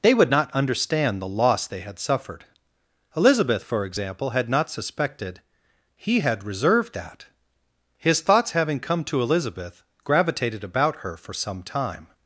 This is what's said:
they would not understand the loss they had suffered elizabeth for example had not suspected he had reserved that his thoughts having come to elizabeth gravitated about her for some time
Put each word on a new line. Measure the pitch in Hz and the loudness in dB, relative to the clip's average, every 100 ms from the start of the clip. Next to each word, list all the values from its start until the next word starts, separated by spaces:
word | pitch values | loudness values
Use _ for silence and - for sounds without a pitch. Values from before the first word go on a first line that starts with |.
they | 214 | 6
would | 247 151 | 6 4
not | 139 147 | 4 2
understand | 135 135 147 - 156 139 98 | -2 0 -2 -2 0 0 -2
the | 95 | -6
loss | 101 123 104 - | 2 2 2 -2
they | 95 | -10
had | 98 95 | -12 -10
suffered | - 139 - 85 - _ _ _ _ _ _ 156 | -2 -2 -2 -16 -18 _ _ _ _ _ _ 4
elizabeth | 220 254 139 107 | 4 6 2 0
for | - 110 | 0 -2
example | 98 92 98 92 135 | -2 -6 -6 -6 -4
had | 127 117 | -2 0
not | 135 156 | -2 -2
suspected | - - - 143 - 95 90 _ _ _ _ _ _ | -8 -10 -6 -6 -4 -10 -10 _ _ _ _ _ _
he | - 240 | -2 0
had | 143 107 | 0 -2
reserved | 101 98 143 233 196 | -6 -2 2 2 -2
that | 92 78 - - _ _ _ _ _ _ _ | -10 -12 -18 -20 _ _ _ _ _ _ _
his | 160 156 | 0 2
thoughts | - 214 233 | 4 4 4
having | 165 156 139 | -2 -2 -4
come | - 170 | -2 -4
to | 151 143 | 0 -2
elizabeth | 120 170 135 90 87 - _ _ | 2 0 0 -8 -12 -14 _ _
gravitated | - 151 170 - 120 107 | 0 2 2 -2 -4 -4
about | 98 127 151 - | -4 0 0 0
her | 95 82 | -10 -10
for | - | -12
some | 95 - 95 | -8 -8 -8
time | 90 139 123 80 76 _ | -6 -4 -4 -6 -16 _